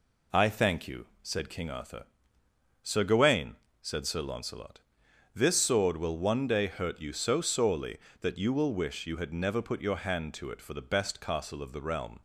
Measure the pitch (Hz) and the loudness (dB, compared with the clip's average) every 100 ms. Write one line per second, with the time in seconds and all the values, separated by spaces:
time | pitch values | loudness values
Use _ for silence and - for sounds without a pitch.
0 | _ _ _ 90 107 - 107 82 - 64 | _ _ _ 4 4 4 2 2 -6 -12
1 | - _ - 90 73 - 82 64 57 57 | -14 _ -6 -4 -4 -6 -6 -6 -8 -14
2 | - _ _ _ _ _ _ _ - 107 | -16 _ _ _ _ _ _ _ -2 0
3 | 98 113 147 107 64 - _ _ - 78 | 4 6 8 6 -2 -12 _ _ -6 -4
4 | 71 85 71 62 - 58 - - _ _ | -2 -4 -4 -6 -8 -12 -14 -18 _ _
5 | _ _ _ - 143 175 - 120 92 78 | _ _ _ 2 4 4 4 4 4 2
6 | 82 82 95 120 135 107 98 - 87 - | -2 0 0 2 2 2 2 -2 -4 -4
7 | 76 - - 143 170 - 113 80 64 - | -8 -4 0 0 0 2 2 2 -4 -10
8 | - - 90 82 104 135 151 98 76 - | -18 -4 -4 0 0 2 2 2 -2 -2
9 | - 80 80 82 95 113 110 113 95 92 | -6 -4 -4 0 0 0 -2 -4 -2 -2
10 | 98 90 78 - 67 58 - 71 67 98 | -2 -2 -4 -8 -10 -10 -10 -10 0 0
11 | 98 - - 78 - 73 69 71 73 78 | 0 -6 -4 -4 -4 -10 -8 -8 -4 -4
12 | 58 58 | -4 -10